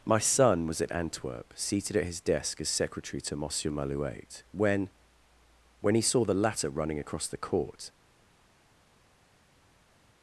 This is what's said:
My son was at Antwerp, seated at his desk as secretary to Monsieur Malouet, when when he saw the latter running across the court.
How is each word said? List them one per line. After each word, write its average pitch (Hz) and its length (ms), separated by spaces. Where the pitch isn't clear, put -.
My 110 120
son 107 480
was 80 160
at 78 100
Antwerp, 78 640
seated - 400
at 87 100
his 87 160
desk - 380
as 76 100
secretary - 520
to - 140
Monsieur 73 340
Malouet, 71 720
when 101 380
when 104 160
he 113 60
saw 117 240
the 98 80
latter 98 360
running 78 300
across - 280
the - 100
court. - 540